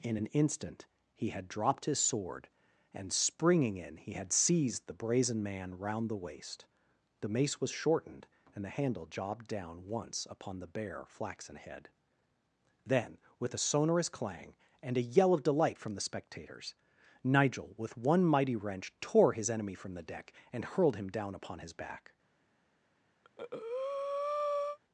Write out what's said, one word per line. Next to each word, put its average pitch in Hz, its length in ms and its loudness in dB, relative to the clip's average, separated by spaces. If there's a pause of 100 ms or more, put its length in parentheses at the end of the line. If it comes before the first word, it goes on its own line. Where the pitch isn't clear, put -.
In 113 160 -2
an 107 120 0
instant - 600 0 (260)
he 107 180 -4
had 92 180 -8
dropped 117 360 0
his 147 140 0
sword, 82 480 -2 (460)
and 95 180 -8
springing 156 640 4
in 80 200 -10
he 104 160 -10
had 98 180 -6
seized 156 560 2
the - 60 -12
brazen 117 500 2
man 95 340 -6
round 107 320 -2
the 104 140 -4
waist. - 440 -12 (520)
The 107 100 -6
mace 131 300 2
was 127 120 -2
shortened - 560 0 (280)
and 101 100 -6
the 95 120 -8
handle 110 300 -2
jobbed 107 400 -6
down 90 400 -8
once 104 440 -6
upon 95 280 -10
the 90 80 -10
bare 85 400 -8
flaxen 90 480 -10
head. 71 340 -16 (960)
Then, 123 340 0 (200)
with 120 140 -2
a 110 60 -6
sonorous 160 500 2
clang, 85 480 -8 (260)
and 123 140 -2
a 123 60 4
yell 185 300 6
of 151 120 2
delight 147 320 4
from 104 180 -8
the 98 60 -8
spectators, - 720 -10 (480)
Nigel 127 540 4
with 110 200 -8
one 156 280 4
mighty 139 320 4
wrench 95 440 -6
tore 190 320 6
his 110 180 -4
enemy 104 240 -2
from 92 200 -10
the 87 80 -8
deck 80 300 -12 (180)
and 117 140 -4
hurled 147 320 2
him 98 120 -6
down 101 260 -4
upon - 240 -12
his - 140 -14
back. - 400 -12 (2750)